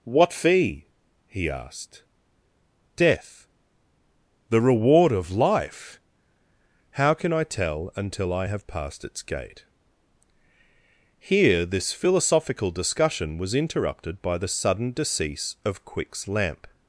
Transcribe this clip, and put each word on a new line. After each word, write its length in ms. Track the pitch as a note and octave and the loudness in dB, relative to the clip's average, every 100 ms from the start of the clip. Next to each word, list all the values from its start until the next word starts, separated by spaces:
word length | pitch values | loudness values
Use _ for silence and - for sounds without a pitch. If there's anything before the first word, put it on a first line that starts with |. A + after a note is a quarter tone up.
"What 300 | - C3 F3 | 0 4 4
fee?" 540 | - E3 F#3 B2+ C#2+ _ _ _ _ _ | 4 2 4 0 -4 _ _ _ _ _
he 220 | G2 D#2+ | -6 -4
asked. 560 | C2+ A#1+ - - - _ _ _ _ _ _ _ _ _ | -4 -10 -16 -18 -20 _ _ _ _ _ _ _ _ _
"Death, 520 | - E3+ A#2+ - - _ _ _ _ _ _ _ _ _ _ _ | 2 2 2 -4 -20 _ _ _ _ _ _ _ _ _ _ _
the 120 | A2+ | 2
reward 500 | B2 A#2+ A#2 D#3 F3 | 4 4 6 6 6
of 200 | G2+ E2+ | 2 -2
Life? 720 | F#2+ D#3 G#3 C#2+ - - - _ _ _ _ _ _ _ _ _ | 0 2 2 -2 -12 -20 -20 _ _ _ _ _ _ _ _ _
How 220 | - C#3+ | 0 0
can 180 | D#3 F3 | 2 0
I 120 | D#3+ | -2
tell 480 | D#3+ - E2+ D2+ F2 | -2 -2 -2 -2 -6
until 380 | - G2+ - F#2 | -6 -6 -4 -2
I 140 | F2+ F#2+ | -2 -2
have 200 | G#2 - | -6 -8
passed 380 | F2 C#2+ - | -8 -8 -10
its 180 | - - | -14 -14
gate?" 440 | - D2 A#1 - _ _ _ _ _ _ _ _ _ _ _ _ _ _ _ _ | -8 -8 -8 -18 _ _ _ _ _ _ _ _ _ _ _ _ _ _ _ _
Here 480 | - G3 D#3 E2+ F2 | 0 4 6 4 2
this 260 | F#2+ - | -2 -4
philosophical 800 | - F3+ F#3 - D#3+ - C3 F#2+ | -2 0 2 2 2 0 -4 -4
discussion 640 | F2 F2 - D#3 - D#2+ D#2+ | -2 -6 0 0 0 -6 -6
was 180 | F#2+ | -4
interrupted 680 | B2+ D#3+ D#3 F2 - E2 - | -2 -2 -2 -2 -4 -10 -6
by 160 | F2+ F2 | -4 -4
the 100 | F#2+ | -4
sudden 440 | - G#2 F#2+ B2 | -2 -2 0 -2
decease 680 | B2 D3+ - D#2 C#2+ - - G#2+ | -4 -4 -4 -4 -6 -12 -6 -6
of 180 | F#2+ | -6
Quick's 440 | - - - - - | -10 -8 -8 -10 -6
lamp. 380 | G#2 F#2 C#2 - _ | -2 -2 -6 -18 _